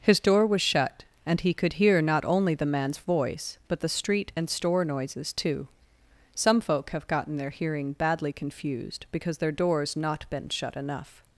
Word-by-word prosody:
His 210 -4 +7
door 205 +2 +6
was 200 -3 +2
shut 140 -5 +2 0.2
and 170 +2 +1
he 180 -1 +2
could 170 +1 0
hear 205 -4 +6
not 155 -2 +2
only 180 -1 +3
the 150 - -2
man's 140 0 -1
voice 170 -3 -2
but 175 - -3
the 165 - -1
street 205 +5 0
and 165 0 -3
store 180 +2 +2
noises 140 -4 -4
too. - - -2 0.7
Some 225 +1 +5
folk 150 -10 -1
have 155 -3 -6
gotten 150 -1 -2
their 140 0 -4
hearing 145 -3 -4
badly 160 -1 0
confused 145 -3 -7
because 165 -1 -4
their 155 -2 0
doors 150 -3 0
not 155 0 -2
been 145 -2 -6
shut - - -4
enough. 140 -1 -8
155 Hz, 185 wpm, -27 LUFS, 145-175 Hz, 0.7 s, His